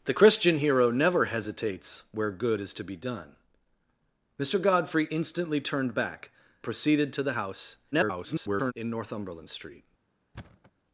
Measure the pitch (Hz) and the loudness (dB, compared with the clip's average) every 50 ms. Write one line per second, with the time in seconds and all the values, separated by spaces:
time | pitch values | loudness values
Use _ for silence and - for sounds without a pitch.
0 | _ - 131 - 196 214 202 - - 175 165 147 143 151 135 127 123 120 117 131 | _ -2 4 8 8 8 8 8 4 2 2 4 2 2 4 4 4 4 4 2
1 | 151 180 180 165 120 98 113 113 98 107 104 - 117 107 95 - - - - - | 2 2 4 2 0 0 -2 -4 -4 -4 -6 -4 -4 -4 -6 -4 -6 -6 -6 -6
2 | - _ - 110 107 104 98 90 123 120 110 101 101 95 - - 101 87 98 85 | -12 _ -6 -4 -4 -4 -4 -2 -2 0 0 -2 -2 -6 -8 -8 -8 -10 -10 -8
3 | - 123 123 98 78 71 - _ _ _ _ _ _ _ _ _ _ _ _ _ | -8 -8 -8 -8 -12 -16 -20 _ _ _ _ _ _ _ _ _ _ _ _ _
4 | _ _ _ _ _ _ _ - 139 - 202 190 170 196 185 175 160 139 160 160 | _ _ _ _ _ _ _ -4 0 0 0 2 4 4 4 4 2 2 0 0
5 | 156 156 156 160 160 - - 175 175 156 151 147 - - 151 139 131 123 104 131 | 0 0 -2 -2 -2 0 -2 -2 -4 -2 -4 -2 -2 -2 -2 0 -2 -2 -2 -2
6 | 117 92 80 - - - _ _ _ _ _ _ - 123 110 - - 151 151 143 | -2 -4 -6 -12 -18 -20 _ _ _ _ _ _ -8 -4 0 2 4 4 4 4
7 | 147 135 - - 135 139 123 117 101 95 95 - - - - _ _ _ 139 156 | 2 0 -2 -2 -2 -2 -2 -2 -4 -6 -6 -6 -6 -6 -8 _ _ _ 0 0
8 | 180 - 92 90 - - 147 160 - 101 101 98 135 127 123 120 113 117 117 113 | 2 2 -2 -4 -4 -2 -2 -2 -2 0 0 0 0 -2 -4 -4 -6 -6 -4 -6
9 | 107 - 120 107 101 92 87 82 78 78 - - - 80 76 80 _ _ _ _ | -6 -6 -8 -8 -8 -8 -10 -12 -12 -12 -12 -10 -12 -14 -16 -18 _ _ _ _
10 | _ _ _ _ _ _ _ - - - - _ _ - _ _ _ _ | _ _ _ _ _ _ _ -18 -18 -18 -20 _ _ -20 _ _ _ _